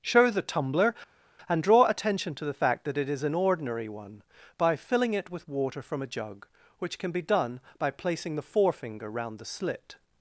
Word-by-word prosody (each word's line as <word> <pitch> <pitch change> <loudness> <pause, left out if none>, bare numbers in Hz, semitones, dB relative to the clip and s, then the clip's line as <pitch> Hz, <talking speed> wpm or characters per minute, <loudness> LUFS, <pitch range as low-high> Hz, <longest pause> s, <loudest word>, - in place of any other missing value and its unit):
Show 240 0 +7
the 195 -4 0
tumbler, 175 - +1 0.5
and 170 -2 +2
draw 230 +7 +9
attention 200 -5 -1
to 150 - -8
the 145 -2 -3
fact - - +1
that 145 -1 -3
it 140 -1 -1
is 145 -1 -3
an 150 +1 0
ordinary 150 - 0
one 105 -1 -13 0.4
by 165 -2 +4
filling 245 - +1
it 195 -2 -3
with 175 -2 -10
water 140 0 -3
from 135 +2 -6
a - - -5
jug, 110 -4 -9 0.3
which 180 -2 -6
can 185 - -4
be 180 +1 -3
done 140 - +1 0.2
by 145 -3 0
placing 170 -1 -4
the 150 - -3
forefinger 120 - 0
round 115 -1 -6
the 115 - -14
slit. - - -6
150 Hz, 200 wpm, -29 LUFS, 125-185 Hz, 0.5 s, draw